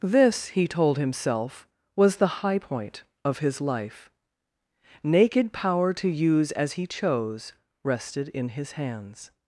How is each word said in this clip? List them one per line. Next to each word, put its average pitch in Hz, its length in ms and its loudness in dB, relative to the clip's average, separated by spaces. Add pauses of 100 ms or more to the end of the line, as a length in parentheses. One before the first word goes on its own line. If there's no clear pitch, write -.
This, 233 460 4
he 180 200 0
told 151 300 2
himself, 131 680 -4 (280)
was 196 220 6
the - 240 2
high 196 160 0
point 117 480 -6 (220)
of 139 140 0
his 143 200 -2
life. 120 520 -6 (920)
Naked 220 480 4
power 180 440 0
to 190 120 -4
use 156 460 2
as 143 200 -4
he 180 140 -6
chose 113 680 -4 (300)
rested 139 460 -4
in 123 200 -4
his 139 240 -8
hands. 110 580 -8 (160)